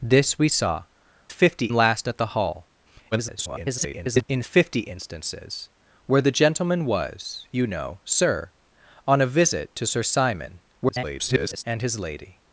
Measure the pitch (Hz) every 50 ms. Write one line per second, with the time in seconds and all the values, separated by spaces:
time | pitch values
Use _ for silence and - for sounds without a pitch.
0 | - 113 127 135 139 - - - 151 151 - - 117 90 80 82 90 _ _ _
1 | _ _ _ _ _ - - - 180 170 - - 127 110 120 117 113 113 113 -
2 | - 123 117 - 117 110 - 113 98 85 82 85 - _ _ _ _ _ _ -
3 | _ _ 113 113 113 - - - - - - 85 85 - 123 - - - - -
4 | 85 123 113 120 113 - 135 127 117 - - 180 170 - - 120 - - 90 90
5 | - - 85 80 - - - - 80 80 - - - _ _ _ _ _ _ _
6 | _ - 131 135 131 139 131 - 151 151 160 - 180 175 175 175 160 123 107 90
7 | 76 - - - - - - - - _ - 123 127 113 92 78 69 67 - -
8 | _ - - - 180 160 107 78 - - _ _ _ _ _ _ _ _ - -
9 | _ - 139 139 131 127 127 160 175 - 117 80 71 - _ - - - - 117
10 | 110 - - 143 131 127 107 82 65 - 95 - _ _ _ _ - 127 - -
11 | - 76 69 - - - 127 - - - - - - 117 117 110 123 123 107 107
12 | 92 80 76 - - - - _ _ _